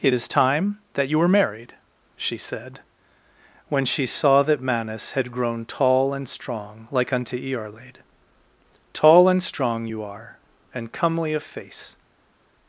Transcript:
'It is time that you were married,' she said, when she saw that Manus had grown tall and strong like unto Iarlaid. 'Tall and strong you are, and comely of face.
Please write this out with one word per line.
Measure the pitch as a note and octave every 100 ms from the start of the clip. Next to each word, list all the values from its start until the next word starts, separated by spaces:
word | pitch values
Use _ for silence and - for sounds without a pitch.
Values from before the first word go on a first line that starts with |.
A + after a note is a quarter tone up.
'It | C#3+
is | B2+ -
time | D3 C3 D3 G3+ G3+ _
that | - C#3
you | D#3
were | F3
married,' | G3+ C3 G#2+ B2 - _ _ _ _
she | - A2+
said, | - A#2 B2 C3 _ _ _ _ _ _ _ _ _
when | C#3
she | C3 - B2+
saw | - C#3+ C#3
that | C#3+ D3
Manus | C3 A#2 A2 A2 -
had | C3+ B2
grown | B2 A#2+ A#2 A2+
tall | - C3 C3 C3+
and | C#3 C3+
strong | - - A2+ G#2 A2 A2+
like | C3+ B2
unto | B2+ B2 B2
Iarlaid. | C3+ B2+ G#2+ A2 B2 - _ _ _ _ _ _ _ _ _
'Tall | - D#3 E3+ F#3
and | F#3
strong | - - B2 A2+
you | A2+ A2
are, | G#2 G#2 A2+ - _ _ _
and | B2+ A#2
comely | - E3 E3 D#3+
of | D3+
face. | - - G2+ - - - _ _ _ _ _ _